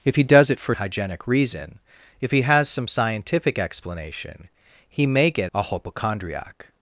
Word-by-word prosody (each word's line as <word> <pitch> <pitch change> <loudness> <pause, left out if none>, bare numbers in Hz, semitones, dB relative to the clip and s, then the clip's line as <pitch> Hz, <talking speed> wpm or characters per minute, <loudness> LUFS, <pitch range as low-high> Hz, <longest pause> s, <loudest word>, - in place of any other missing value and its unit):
If 135 -2 0
he 145 - +4
does 140 +1 +7
it 135 - -1
for 120 - -3
hygienic 95 -4 -6
reason, 130 +1 -1 0.4
if 130 - -5
he 140 -2 +3
has 145 +2 +4
some 130 -4 +2
scientific 115 +11 -1
explanation, 80 -4 -8 0.4
he 145 - -1
may 135 +4 +3
get 95 - -4
a 100 +1 -1
hypochondriac. 105 -7 -8
125 Hz, 160 wpm, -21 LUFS, 100-140 Hz, 0.4 s, does